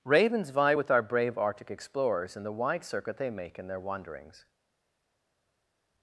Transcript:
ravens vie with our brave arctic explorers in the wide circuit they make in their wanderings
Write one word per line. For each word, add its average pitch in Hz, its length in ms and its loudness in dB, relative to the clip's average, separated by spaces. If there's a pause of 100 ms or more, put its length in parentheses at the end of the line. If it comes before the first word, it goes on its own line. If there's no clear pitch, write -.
ravens 190 460 4
vie 143 240 4
with 147 180 0
our 123 120 6
brave 120 360 0
arctic 104 320 -2
explorers 104 680 -4
in 101 60 -10
the 107 100 -6
wide 131 320 -4
circuit 104 320 -6
they 131 120 -4
make 92 300 -10
in 92 80 -12
their 95 140 -8
wanderings 87 640 -12 (1600)